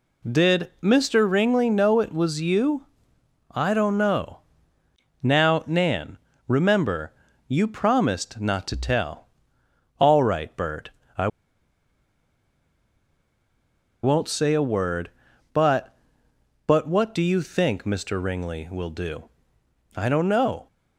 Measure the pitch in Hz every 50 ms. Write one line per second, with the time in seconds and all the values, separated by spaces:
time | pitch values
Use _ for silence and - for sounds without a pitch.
0 | _ _ _ _ - 120 120 151 175 185 185 175 175 - _ _ - 190 240 277
1 | 269 - - 220 220 196 185 202 214 240 247 247 240 233 214 196 202 214 220 233
2 | 214 - - 160 170 165 151 151 160 170 180 202 247 294 302 277 - _ _ _
3 | _ _ _ _ _ _ _ _ _ _ - 123 147 185 214 220 214 208 202 202
4 | 208 208 190 127 82 - - - _ _ _ _ _ _ _ _ _ _ _ _
5 | _ _ _ _ - 123 139 151 160 160 160 160 - 143 160 175 180 165 117 80
6 | 73 - - _ _ _ _ _ _ - 123 139 170 196 208 208 160 110 87 78
7 | 78 78 _ _ _ _ _ _ _ _ 127 151 208 214 214 - - 208 247 262
8 | 190 117 95 87 - _ - 110 104 104 98 95 - - - - - - 127 117
9 | 90 76 78 - _ _ _ _ _ _ _ _ _ _ _ _ _ _ _ _
10 | 139 147 151 151 131 110 92 78 78 - _ - 90 80 76 82 - - _ _
11 | _ _ _ - 92 104 _ _ _ _ _ _ _ _ _ _ _ _ _ _
12 | _ _ _ _ _ _ _ _ _ _ _ _ _ _ _ _ _ _ _ _
13 | _ _ _ _ _ _ _ _ _ _ _ _ _ _ _ _ _ _ _ _
14 | - 131 143 165 156 - - - 151 147 151 151 147 127 107 98 92 87 87 87
15 | 87 - _ _ _ _ _ _ _ _ _ 151 156 151 135 127 - - _ _
16 | _ _ _ _ _ _ _ _ _ _ _ _ _ - 151 156 - 151 170 196
17 | 220 220 220 165 170 175 185 185 156 - - - 180 147 104 90 - 104 101 92
18 | - - 101 92 90 95 92 90 87 85 82 80 80 82 92 90 87 85 80 87
19 | 90 82 - - - _ _ _ _ _ _ _ _ _ _ _ _ _ _ -
20 | 98 123 143 156 170 190 202 226 262 - 85 - - _ _ _ _ _ _